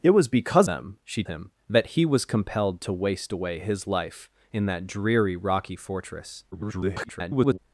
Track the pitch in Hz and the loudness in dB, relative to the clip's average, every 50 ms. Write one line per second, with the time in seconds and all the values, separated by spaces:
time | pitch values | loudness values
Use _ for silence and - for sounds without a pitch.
0 | - 170 202 208 156 117 - 120 - - - 175 202 - 82 65 62 87 98 _ | 6 6 6 6 4 4 2 0 2 6 6 6 6 6 2 -6 -8 -12 -16 _
1 | _ - - - 101 - 82 78 82 - _ _ _ - 104 117 - - - 160 | _ -8 -6 -6 -6 -6 -8 -10 -12 -16 _ _ _ 2 2 2 2 4 2 2
2 | 165 160 139 123 - - - 110 98 - - 110 104 98 92 87 - - 95 90 | 2 4 4 2 2 2 0 0 0 0 0 0 0 0 0 -4 -4 -6 -4 0
3 | 95 98 98 - - - 101 87 90 87 85 80 87 104 104 98 - 98 98 90 | 0 0 0 -2 -4 -8 -6 -4 -4 -4 -4 -4 -4 -4 -4 -4 -2 -2 -2 -2
4 | 85 82 - - - _ _ _ _ _ - 107 101 98 92 87 92 92 - 104 | -2 -4 -10 -16 -20 _ _ _ _ _ -4 -2 0 0 -2 -4 -6 -8 -6 -2
5 | 101 110 117 117 107 95 90 87 92 98 95 95 - - 92 - - - 95 92 | 0 2 4 4 4 2 0 -2 0 0 0 0 -2 -4 -12 -12 -8 -8 -8 -8
6 | - - - 78 - - - - _ _ 92 82 104 104 104 92 90 98 92 - | -8 -10 -14 -14 -14 -14 -18 -20 _ _ -12 -8 -8 -6 -4 -2 -2 -2 -2 -4
7 | - - - - 90 87 123 131 123 139 117 95 _ _ | -10 -10 -8 -8 -6 -2 2 2 2 2 2 -2 _ _